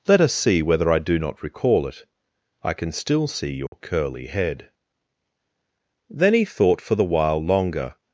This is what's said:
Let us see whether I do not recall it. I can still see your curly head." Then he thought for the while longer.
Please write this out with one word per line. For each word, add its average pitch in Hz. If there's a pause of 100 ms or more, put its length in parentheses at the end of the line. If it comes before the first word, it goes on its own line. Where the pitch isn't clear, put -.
Let 196
us 151
see 92
whether 82
I 82
do 82
not 78
recall 98
it. - (560)
I 85
can 82
still 147
see 73
your 67
curly 67
head." 80 (1400)
Then 185
he 233
thought 90
for -
the 101
while 78
longer. 82 (200)